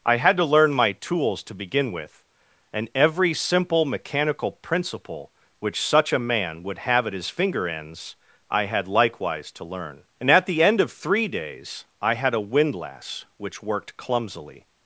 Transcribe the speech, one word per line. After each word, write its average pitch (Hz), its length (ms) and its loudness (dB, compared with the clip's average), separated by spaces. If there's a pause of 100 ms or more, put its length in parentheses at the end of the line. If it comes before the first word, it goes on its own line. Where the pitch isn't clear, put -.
I 120 140 4
had 170 200 4
to 175 80 2
learn 151 280 6
my 117 200 4
tools 127 500 -2
to - 100 -12
begin 104 380 -2
with, 80 320 -10 (500)
and 110 220 -4
every 160 400 4
simple 175 500 2
mechanical 143 640 -2
principle 107 800 -6 (280)
which 104 200 -4
such - 320 4
a 139 80 2
man 98 440 -2
would 95 160 -6
have 123 260 2
at 101 80 -4
his 92 160 -6
finger 165 380 -2
ends 80 480 -10 (340)
I 104 160 2
had 98 220 -2
likewise 98 680 0
to - 100 -14
learn. 82 420 -10 (140)
And 131 120 2
at 180 160 6
the 156 160 2
end 208 180 4
of 156 100 0
three 214 360 -2
days 76 580 -10 (160)
I 113 140 0
had 123 180 0
a 110 80 0
windlass 101 840 -2 (120)
which 101 240 -10
worked 104 340 -6
clumsily. 87 720 -6 (200)